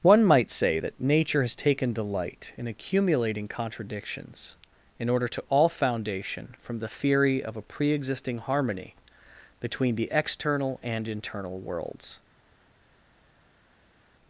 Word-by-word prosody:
One 210 +5 +9
might 140 - +7
say 80 - +5
that - - -5
nature 150 +2 +4
has 120 - +1
taken 135 -4 +1
delight 105 -3 -4
in 120 - -6
accumulating 115 - 0
contradictions 110 -3 -6 0.4
in 115 - -3
order 125 0 +2
to 120 - -4
all 145 +4 +7
foundation 115 - -2
from 115 -2 -7
the 110 - -5
theory 140 +2 +2
of 110 +1 -8
a 110 - -7
pre 145 +7 -1
existing 135 -4 -2
harmony 120 -7 -2 0.6
between 125 -3 0
the 115 +1 -2
external 145 -3 0
and 115 -2 -4
internal 100 -4 -6
worlds." 95 - -8
120 Hz, 125 wpm, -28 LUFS, 110-140 Hz, 0.6 s, One